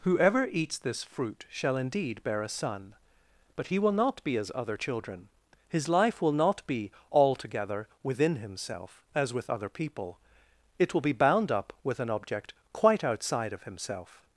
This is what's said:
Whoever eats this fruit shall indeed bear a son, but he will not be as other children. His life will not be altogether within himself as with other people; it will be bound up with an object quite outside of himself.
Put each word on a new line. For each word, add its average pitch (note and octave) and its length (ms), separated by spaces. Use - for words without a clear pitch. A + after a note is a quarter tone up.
Whoever F#3+ 440
eats - 320
this - 240
fruit - 440
shall C3 300
indeed B2+ 460
bear G#2+ 180
a G#2+ 80
son, G2+ 440
but - 120
he F#3 100
will G#3 140
not A#3 320
be C#3 120
as G#2 200
other A2 200
children. G#2 540
His D#3 220
life G3 320
will D#3 100
not D#3+ 340
be A2+ 240
altogether A2 760
within C#3 320
himself F#2+ 680
as C3+ 180
with B2 160
other G#2+ 200
people; G#2+ 500
it - 160
will D#3+ 80
be C#3 160
bound E3+ 320
up G#2 320
with C3 160
an A#2 140
object G#2+ 420
quite G#3+ 300
outside A#2 480
of A#2+ 120
himself. F#2+ 580